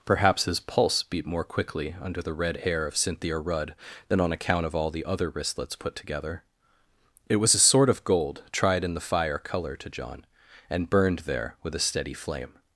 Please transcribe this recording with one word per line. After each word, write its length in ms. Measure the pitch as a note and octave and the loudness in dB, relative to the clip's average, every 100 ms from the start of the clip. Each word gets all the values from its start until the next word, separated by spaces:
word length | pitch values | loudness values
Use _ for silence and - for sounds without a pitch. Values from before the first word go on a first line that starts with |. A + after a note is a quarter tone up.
Perhaps 400 | - G2 G2 F#2 | 2 6 6 4
his 140 | - E2+ | 0 -4
pulse 440 | - - A#2+ - | -2 2 2 2
beat 220 | - E2+ | -2 -6
more 180 | D2 E2+ | -2 -4
quickly 520 | - - - D#2+ D2+ E2 | -2 -4 -4 -6 -6 -8
under 200 | F#2 F2 | -8 -6
the 120 | E2+ | -6
red 240 | D#2 E2+ D#2+ | -2 -2 -2
hair 300 | F#2 E2 D2+ | -2 -2 -2
of 100 | - | -2
Cynthia 400 | - E2 E2+ D#2+ | -2 -2 -4 -2
Rudd 380 | D#2+ E2 D2+ - - - _ | -2 -2 -4 -10 -18 -20 _
than 120 | F#2+ | 2
on 120 | F2 | 2
account 340 | E2 - F2 | 0 0 0
of 80 | E2 | 2
all 160 | D#2+ D#2 | -2 -2
the 160 | D#2+ | -4
other 240 | - F#2 F2 | -6 -2 -2
wristlets 460 | D2+ - - B1+ | -4 -6 -6 -10
put 200 | - - | -8 -8
together; 460 | - - D2 D2+ E2+ _ _ _ _ _ _ _ _ _ | -8 -8 -8 -6 -10 _ _ _ _ _ _ _ _ _
it 60 | |
was 180 | G#2+ A2 | 2 4
a 60 | - | 6
sort 280 | - C3+ C3+ | 6 8 6
of 160 | - | 4
gold 380 | - F2+ C#2+ D2 - | 2 2 2 -6 -10
tried 320 | - G2 F#2 | 0 2 2
in 120 | F2+ | 0
the 120 | E2 - | -4 -2
fire 300 | F2 D#2+ D2 | 0 0 -4
color 380 | - F#2+ D#2 | -4 -6 -4
to 160 | C2+ - | -10 -12
John, 340 | - B1 C2 _ _ _ - _ | -10 -10 -12 _ _ _ -20 _
and 180 | F2 E2+ | -4 4
burned 300 | G2 F#2+ E2+ | 4 4 2
there 360 | - B1+ A#1 - | -2 -4 -4 -8
with 140 | - | -8
a 40 | D2+ | -4
steady 360 | - D#2+ C#2+ | -2 -2 -6
flame. 420 | - - C#2+ B1+ _ _ | -8 -8 -8 -10 _ _